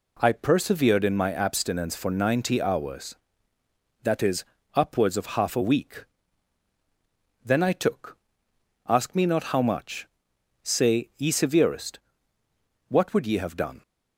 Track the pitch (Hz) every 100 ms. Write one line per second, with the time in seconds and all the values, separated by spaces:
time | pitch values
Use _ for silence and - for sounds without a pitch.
0 | _ - 120 113 - 180 - 175 127 101
1 | 101 98 95 80 98 - - 87 85 -
2 | 95 95 101 123 - 123 90 87 69 67
3 | - - _ _ _ _ _ _ _ _
4 | 113 107 104 90 - _ _ - 156 -
5 | 101 98 - - 98 123 107 139 - -
6 | - _ _ _ _ _ _ _ _ _
7 | _ _ _ _ 120 135 185 180 - -
8 | - - _ _ _ _ _ _ - 120
9 | - 185 180 165 - 135 120 90 - -
10 | - _ _ _ _ _ - - 120 117
11 | - _ 143 - 143 165 117 69 - -
12 | _ _ _ _ _ _ _ _ _ 139
13 | 185 208 113 101 90 85 76 65 _ _
14 | _